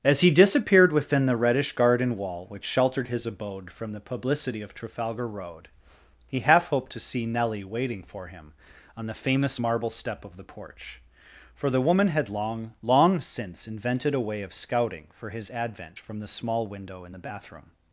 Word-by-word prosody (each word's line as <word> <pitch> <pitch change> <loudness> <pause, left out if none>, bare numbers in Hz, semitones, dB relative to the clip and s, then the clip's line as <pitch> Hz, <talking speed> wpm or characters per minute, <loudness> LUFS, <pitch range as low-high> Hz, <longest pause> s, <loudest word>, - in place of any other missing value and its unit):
As 140 0 +5
he 180 0 +8
disappeared 190 - +7
within 145 -2 +2
the 125 - +3
reddish 120 +4 +1
garden 120 0 +3
wall 90 -2 -7
which 100 -2 -12
sheltered 130 -1 +1
his 120 -1 -4
abode 100 -5 -9
from 110 +3 -10
the 105 - -10
publicity 125 0 -4
of 100 - -15
Trafalgar 115 +1 -6
Road, 95 -7 -12 0.6
he 130 - -3
half 160 +6 +6
hoped 130 -3 -2
to - - -9
see 120 -3 -3
Nellie 115 -3 -2
waiting 115 +1 -5
for 90 - -13
him 85 -4 -18 0.4
on 115 - -8
the 110 - -6
famous 135 +1 0
marble 115 -1 -1
step - - -7
of - - -16
the - - -16
porch, - - -15 0.6
for 140 - -2
the 130 -1 +1
woman 185 +8 +4
had 155 - -1
long, 110 +2 -6
long 145 +10 +5
since 100 -4 -7
invented 125 +6 -2
a 130 - +1
way 105 -2 -5
of 95 -2 -11
scouting 115 -11 -3
for 110 -3 -12
his 110 -2 -9
advent 110 -8 -8
from 110 -1 -12
the 105 - -10
small 115 +1 -2
window 95 -2 -13
in 90 +1 -17
the 95 - -16
bathroom. - - -13
115 Hz, 190 wpm, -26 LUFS, 105-130 Hz, 0.6 s, he